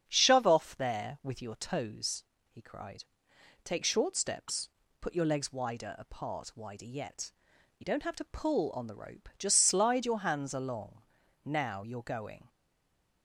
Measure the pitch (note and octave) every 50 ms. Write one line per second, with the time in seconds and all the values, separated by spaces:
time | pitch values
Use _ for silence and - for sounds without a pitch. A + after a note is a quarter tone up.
0 | _ _ - - - - C4 C4 A#3 F#3+ D#3+ D#3 - - - - C3 B2 A#2 G#2+
1 | G#2+ A#2+ C#3 - - C3+ B2+ - B2 A2+ G#2+ _ - - - E3 A#2+ G#2+ A2+ A#2
2 | A2 - - - _ _ _ _ _ _ _ - _ - - - - G2+ - -
3 | - _ _ _ _ _ _ - - - - _ _ - F3+ D#3+ - - - G#3+
4 | C4+ F#4+ - - - - G#2+ - _ - - - - - _ _ _ _ _ _
5 | - E3 - F3 E3 D#3 D3+ D3 C3+ - - C3 B2 A#2 A#2 A#2 A2 G#2 - -
6 | G#2+ _ - - D3+ A#2+ G2 D#2+ - - _ A#2 A2 G#2 G#2 G2+ - A#2 B2+ C#3+
7 | B2+ - - - - - _ _ _ _ _ _ _ _ _ _ - - A3 D4
8 | - E4+ E4 - D#4 _ - - - D#4 D4+ A#3 D#3+ - - B2+ A#2+ A2 G2+ -
9 | - - - - _ - _ _ - G3+ - - - - - F#3 G#3 A#3 B3 C4
10 | A#3+ A#3+ A3+ G#3+ F#3+ F3+ D3+ C#3+ C#3 C3+ D3 C3 C3 C3 B2 A2 G2+ G2+ - -
11 | _ _ _ _ _ _ _ _ _ C3+ D3 D3+ C#3 A#2 G2+ G2 G2+ A2+ B2 A#2+
12 | A#2 - C3+ A2+ G#2+ G#2 G2+ - - - _ _ _ _ _ _ _ _ _ _
13 | _ _ _ _